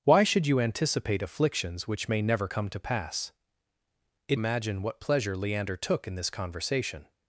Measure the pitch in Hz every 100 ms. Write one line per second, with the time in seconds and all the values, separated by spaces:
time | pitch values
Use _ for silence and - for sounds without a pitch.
0 | - 170 208 208 147 131 117 - 160 -
1 | - 101 92 - 147 - 87 87 - 107
2 | - 107 107 113 98 - 104 92 - 120
3 | 80 - - _ _ _ _ _ _ _
4 | _ _ - 135 110 120 110 95 104 -
5 | - 143 101 95 101 104 98 92 - 190
6 | - 90 87 - 90 85 - 135 117 78
7 | - _